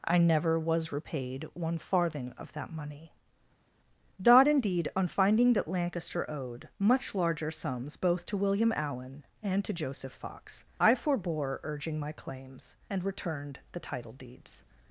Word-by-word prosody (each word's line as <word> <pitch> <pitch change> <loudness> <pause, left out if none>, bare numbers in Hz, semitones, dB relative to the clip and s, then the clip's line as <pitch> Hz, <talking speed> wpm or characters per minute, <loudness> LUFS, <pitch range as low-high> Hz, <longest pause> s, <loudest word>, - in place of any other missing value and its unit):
I 175 - +3
never 165 -1 +4
was 165 0 0
repaid 140 -1 -5
one 165 -1 -2
farthing 165 -8 -1
of - - -11
that - - -7
money; 150 0 -9 1.1
dodd 250 +7 +9
indeed, 200 - +2
on 185 -2 +2
finding 215 +7 +5
that 180 - 0
Lancaster 175 -1 -2
owed 130 -5 -7
much 240 +3 +3
larger 165 -4 0
sums 130 -2 -3
both 175 -1 +1
to 205 - -2
William 200 +3 +3
Allen 135 - -5 0.2
and 200 -1 0
to - - -2
Joseph 135 -5 -4
Fox, - - -9 0.2
I 225 +3 +8
forbore 170 - -1
urging 155 +1 -4
my 150 0 -4
claims, 130 -3 -11
and 190 -2 -2
returned 155 -8 -4
the 175 - -6
title 120 -7 -6
deeds. 130 0 -4
165 Hz, 150 wpm, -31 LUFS, 145-190 Hz, 1.1 s, dodd